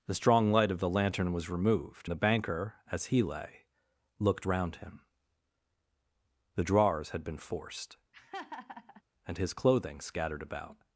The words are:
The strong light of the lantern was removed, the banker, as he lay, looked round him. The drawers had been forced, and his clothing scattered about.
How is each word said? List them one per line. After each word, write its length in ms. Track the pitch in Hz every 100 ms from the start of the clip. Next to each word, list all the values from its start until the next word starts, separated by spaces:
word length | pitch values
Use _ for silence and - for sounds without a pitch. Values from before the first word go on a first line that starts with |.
| -
The 80 |
strong 360 | 95 - 117 107
light 200 | 107 107
of 80 | 87
the 100 | 90
lantern 420 | 95 101 95 90
was 180 | 87 80
removed, 600 | 87 101 101 - - -
the 60 | 85
banker, 600 | 107 113 101 82 104 - -
as 140 | - -
he 160 | 131
lay, 440 | 90 76 - - _ _ _ _ _ _
looked 260 | 101 -
round 320 | 95 92 87 -
him. 300 | - - _ _ _ _ _ _ _ _ _ _ _ _ _ _ _ -
The 80 |
drawers 460 | 87 101 104 78 76
had 140 | 87
been 140 | 78 76
forced, 580 | - 82 - - - - _ - _ 392 302 277 - - - - _ _ -
and 100 | 87
his 160 | 92
clothing 480 | - 131 131 85 71
scattered 420 | - 87 80 76
about. 340 | 73 71 80 - _